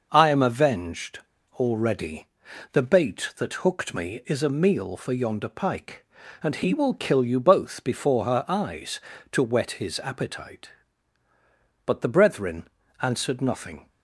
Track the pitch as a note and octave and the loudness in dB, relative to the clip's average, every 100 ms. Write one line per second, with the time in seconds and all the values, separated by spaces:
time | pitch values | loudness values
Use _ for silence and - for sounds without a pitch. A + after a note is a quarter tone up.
0 | _ D3+ D#3+ C#3+ B2+ A#2 D3 G2+ F2 - | _ 6 6 6 4 4 2 2 -4 -8
1 | - - _ _ _ - B2 A2 A2+ G2+ | -12 -14 _ _ _ -4 -2 0 0 -2
2 | E2 D#2 - _ - - - D3 B2 F#3 | -6 -10 -16 _ -20 -20 -2 0 4 4
3 | C3+ - - - - - F#3 F#3 - F#2+ | 4 -4 -10 -6 -6 0 -2 0 -8 -6
4 | F2 A2 - C#3 D3 C#3 F#3+ D3 F#2+ F2+ | -6 -8 -6 -2 -2 2 2 2 -4 -8
5 | - B2+ A#2 G#2+ A2 - F#3+ G2 - - | -4 -2 -2 -2 -6 -4 -4 -4 -10 -20
6 | _ - - - D#3 - F3+ D4+ C#4 - | _ -20 -20 -6 -4 -2 -2 0 0 -2
7 | - C3+ B2 B2+ B2+ F#3+ B2+ - - A2+ | 2 2 4 4 6 4 2 -6 -6 -2
8 | D3 B2 G#2 B2+ - G3 D3 E2+ - - | 2 2 2 -2 -2 -4 -4 -8 -10 -12
9 | - - - - A#2 A#2+ - - F#2+ - | -14 -20 -4 0 2 0 0 -6 -6 -6
10 | C3 B2+ A#2+ - - - - _ _ _ | -8 -6 -8 -8 -14 -18 -20 _ _ _
11 | _ _ _ _ _ _ _ _ - A#2+ | _ _ _ _ _ _ _ _ -2 0
12 | C3 B2 G#3 - F#2+ E2 - _ _ _ | 2 4 4 4 -6 -6 -12 _ _ _
13 | B2+ A#2+ - B2+ C3 - - D2+ _ _ | -2 -2 -4 -2 -2 -2 -8 -16 _ _